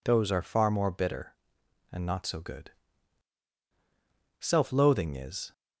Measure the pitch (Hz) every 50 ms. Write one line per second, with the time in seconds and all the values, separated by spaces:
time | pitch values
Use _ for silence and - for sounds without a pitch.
0 | _ 127 120 113 107 98 98 90 85 - - 113 110 107 107 101 101 98 87 -
1 | 92 87 - - - - _ _ _ _ _ _ _ _ _ _ _ _ - 92
2 | 87 90 92 90 - - - 80 82 - 67 65 - - _ _ _ _ _ _
3 | _ _ _ _ _ _ _ _ _ _ _ _ _ _ _ _ _ _ _ _
4 | _ _ _ _ _ _ _ _ - - - 160 139 - 127 135 143 147 135 110
5 | 85 78 71 65 65 67 - - - - _ _ _ _ _ _